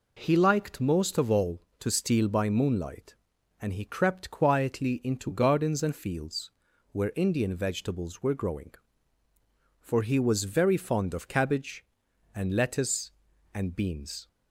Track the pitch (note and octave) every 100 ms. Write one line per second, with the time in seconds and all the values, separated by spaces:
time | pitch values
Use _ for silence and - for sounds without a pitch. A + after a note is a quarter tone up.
0 | _ - - E3 F#3+ G#3 G3+ - B2+ E3+
1 | G3 - A#2+ G#2+ F2+ E2+ _ _ A#2 -
2 | - A#2 G#2+ G#2+ G#2+ G#2+ C#3 A2 D2 -
3 | - _ _ _ _ _ G#2+ F#2+ G#2 -
4 | F#3 F#3 - - D3 C#3 C3+ - C3 B2
5 | C3 B2+ - F#2+ B2 D3 D#3 D3+ D#3 -
6 | G2 E2 D#2 - - _ _ _ _ G2+
7 | G2+ - F#3+ D#3 G2 F2+ F#2+ F2+ - F2+
8 | F2 - C3 C#3 G2 D2 - - _ _
9 | _ _ _ _ _ _ _ _ - A#2
10 | A2 C3+ A#2+ G#2 G2+ B2+ F#3+ F#3 - A2+
11 | F#2+ E2+ - C3+ C3+ C#3 - - _ _
12 | _ _ _ G#2 F#2+ G2+ B2+ - C3 -
13 | - _ _ _ _ G#2 F#2+ F2 G2 D#2
14 | C#2 - - _ _